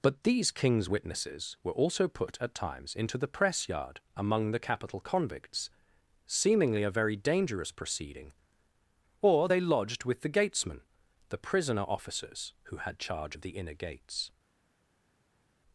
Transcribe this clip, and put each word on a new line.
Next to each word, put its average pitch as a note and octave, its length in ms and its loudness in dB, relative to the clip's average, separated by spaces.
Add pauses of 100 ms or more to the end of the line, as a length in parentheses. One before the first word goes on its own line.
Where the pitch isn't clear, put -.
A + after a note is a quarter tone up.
But C3+ 200 4
these A#3+ 260 4
king's A#2 400 2
witnesses - 760 -4
were F2 80 -2
also E3+ 340 2
put - 340 -4
at B2 140 -4
times C#2+ 400 -6
into A2+ 240 -4
the C#3 80 0
press - 420 0
yard C#2+ 300 -6 (180)
among G#2+ 360 0
the A2+ 80 -2
capital - 400 -6
convicts, - 680 -4 (540)
seemingly C#3+ 600 4
a G2+ 60 2
very G#2+ 260 0
dangerous C#3 560 0
proceeding, D2 600 -8 (920)
or F3+ 260 6
they F3+ 160 4
lodged A#2+ 420 2
with B2 160 0
the D#3 100 -2
gatesmen, D3 520 0 (480)
the - 80 -4
prisoner A2 460 0
officers - 680 -6 (120)
who - 140 -12
had - 220 -8
charge D#2 380 -6
of D#2 60 -14
the F#2 100 -8
inner E2+ 240 -8
gates. - 580 -10 (1400)